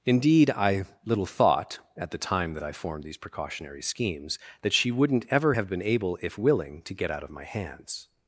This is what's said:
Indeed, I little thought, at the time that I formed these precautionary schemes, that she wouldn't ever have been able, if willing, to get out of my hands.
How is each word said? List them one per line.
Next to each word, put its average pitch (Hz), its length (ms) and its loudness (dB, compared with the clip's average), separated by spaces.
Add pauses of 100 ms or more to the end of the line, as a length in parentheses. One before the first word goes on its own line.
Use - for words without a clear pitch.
Indeed, 139 440 6
I 101 360 2 (200)
little 107 200 0
thought, 80 540 2 (180)
at 85 140 -8
the 85 60 -8
time 87 360 -2
that 76 100 -6
I 73 80 -6
formed 78 320 -6
these 78 140 -14
precautionary 71 640 -10
schemes, 80 580 -4 (220)
that 101 120 0
she - 180 2
wouldn't 127 380 4
ever 143 260 2
have 107 160 0
been 92 120 -2
able, 101 400 0
if 87 160 -6
willing, 92 460 0
to - 100 -14
get 92 180 -4
out 76 120 -6
of 73 80 -14
my 71 140 -14
hands. - 640 -10 (180)